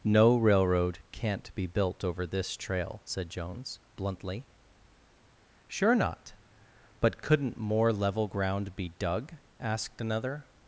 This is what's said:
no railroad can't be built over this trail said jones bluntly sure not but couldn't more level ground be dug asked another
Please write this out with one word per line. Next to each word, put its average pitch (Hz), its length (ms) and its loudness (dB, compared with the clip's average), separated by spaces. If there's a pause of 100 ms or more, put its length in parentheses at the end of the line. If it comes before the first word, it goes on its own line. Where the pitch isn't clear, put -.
no 110 320 8
railroad 95 640 4 (120)
can't - 420 -6
be 92 140 -4
built 92 360 -2
over 90 240 -2
this 92 300 -4
trail - 480 -4
said 87 240 -8
jones 87 520 -10 (160)
bluntly 98 500 -6 (1200)
sure 220 280 2
not 107 380 -2 (680)
but 117 220 2
couldn't 143 340 0
more 110 360 2
level 101 340 0
ground 98 480 -2
be 90 140 -6 (100)
dug 104 340 -2 (260)
asked - 420 -6
another 117 440 -4 (240)